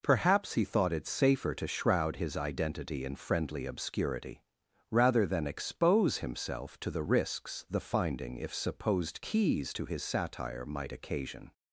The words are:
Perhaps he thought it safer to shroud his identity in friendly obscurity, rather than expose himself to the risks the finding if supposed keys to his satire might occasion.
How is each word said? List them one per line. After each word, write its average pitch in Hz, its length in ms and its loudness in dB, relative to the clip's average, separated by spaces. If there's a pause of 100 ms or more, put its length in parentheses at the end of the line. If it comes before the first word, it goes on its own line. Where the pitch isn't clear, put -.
Perhaps 180 500 4
he 107 120 2
thought 92 280 2
it 80 120 -2
safer 135 480 2
to 80 140 -4
shroud 80 480 2
his 73 200 -4
identity 73 680 -2
in 69 100 -4
friendly 73 520 -2
obscurity, 65 760 -4 (480)
rather 117 380 4
than 82 180 0
expose 170 720 2
himself 64 640 -6
to - 100 -4
the 80 140 -2
risks - 680 0
the 95 120 0
finding 65 560 -2
if 67 160 -6
supposed - 680 -2
keys 135 500 0
to - 160 -4
his 78 160 -4
satire 64 640 -4
might 71 260 -4
occasion. 64 600 -6 (200)